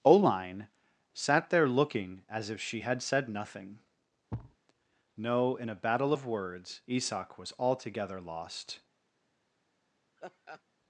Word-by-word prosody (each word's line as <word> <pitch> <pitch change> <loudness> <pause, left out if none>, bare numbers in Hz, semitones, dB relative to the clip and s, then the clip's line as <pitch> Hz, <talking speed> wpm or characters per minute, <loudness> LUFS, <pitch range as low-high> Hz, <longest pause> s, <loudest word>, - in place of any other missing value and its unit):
Oline 100 - +7 0.5
sat 145 +3 +3
there 170 -4 +7
looking 120 -9 0
as 110 0 -6
if 110 -2 -6
she 115 +5 -4
had 125 +3 -2
said 135 0 +1
nothing. 100 -1 -9 1.4
No, 120 +3 +1
in 120 -2 -7
a - - -6
battle 120 +8 +1
of 140 -4 0
words 90 -5 -6
Isak 125 -8 -3
was 90 - -10
altogether 115 -7 -2
lost. 80 -1 -9
115 Hz, 110 wpm, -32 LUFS, 95-125 Hz, 1.4 s, Oline